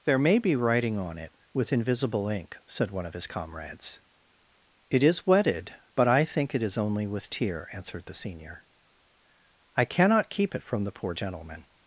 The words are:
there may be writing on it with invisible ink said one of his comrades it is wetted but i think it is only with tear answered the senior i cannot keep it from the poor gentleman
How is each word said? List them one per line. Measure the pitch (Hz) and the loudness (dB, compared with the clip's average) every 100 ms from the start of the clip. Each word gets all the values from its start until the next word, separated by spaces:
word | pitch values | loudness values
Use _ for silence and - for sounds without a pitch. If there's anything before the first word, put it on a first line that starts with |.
there | - 135 | 2 2
may | 147 226 | 4 4
be | 208 | 2
writing | 135 117 117 117 107 | 2 2 2 2 -2
on | 90 80 | -4 -8
it | 80 _ _ | -12 _ _
with | 135 120 | -4 2
invisible | 123 113 123 123 107 101 | 2 2 0 0 -2 -2
ink | 104 85 - | -4 -8 -18
said | - - 101 | -8 -2 -2
one | 95 | -2
of | 87 | -8
his | 87 - | -6 -6
comrades | - 82 80 78 76 - - _ _ _ _ _ _ _ _ _ | -6 -8 -10 -12 -4 -4 -4 _ _ _ _ _ _ _ _ _
it | 131 | 4
is | 143 170 - | 4 4 4
wetted | 190 190 85 90 - _ - | 4 4 -2 -8 -18 _ 2
but | 120 | 4
i | 127 | 4
think | 156 - 143 | 2 -2 -2
it | 123 | -2
is | 110 113 | -2 0
only | 104 104 104 | 0 -2 -2
with | 101 - | -6 -8
tear | - 110 82 78 | -4 -2 -4 -8
answered | 95 - 107 98 | -10 -10 -10 -6
the | |
senior | 92 104 82 78 90 _ _ _ _ _ _ _ _ _ _ _ - | -4 -4 -8 -14 -18 _ _ _ _ _ _ _ _ _ _ _ 0
i | 123 | 0
cannot | - 190 220 - | 4 4 4 0
keep | - 202 | -2 -2
it | - | -2
from | - 110 | -4 -2
the | 101 | -2
poor | - 98 | -4 -6
gentleman | 85 98 87 80 80 - _ | -4 -6 -8 -12 -16 -18 _